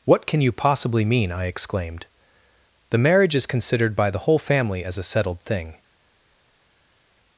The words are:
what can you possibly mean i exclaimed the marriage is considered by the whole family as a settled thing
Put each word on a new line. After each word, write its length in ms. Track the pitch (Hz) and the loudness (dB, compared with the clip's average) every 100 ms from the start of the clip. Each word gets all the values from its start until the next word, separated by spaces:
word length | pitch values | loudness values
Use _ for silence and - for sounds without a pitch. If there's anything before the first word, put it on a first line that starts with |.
what 220 | - 196 | 4 2
can 160 | - 156 | 4 0
you 100 | 131 | 0
possibly 540 | - 139 139 127 113 | 2 0 2 0 0
mean 260 | 107 123 95 | 2 0 0
i 140 | 87 | -2
exclaimed 600 | 90 - - 98 85 85 - _ _ _ _ _ _ _ _ | -4 -4 -4 -4 -4 -10 -16 _ _ _ _ _ _ _ _
the 80 | 113 | 2
marriage 380 | 139 190 190 | 4 4 4
is 100 | 147 | 2
considered 500 | - 123 - 120 113 | 0 -2 0 0 0
by 140 | 104 104 | 0 -2
the 160 | 98 | -2
whole 140 | - 156 | 0 0
family 440 | - 143 113 92 | 2 -2 0 -4
as 140 | 90 95 | -4 -4
a 60 | |
settled 420 | 92 113 92 85 | 0 0 -2 -4
thing 300 | - 98 82 - _ _ _ _ _ _ _ _ _ _ _ _ _ _ _ | -6 -6 -6 -16 _ _ _ _ _ _ _ _ _ _ _ _ _ _ _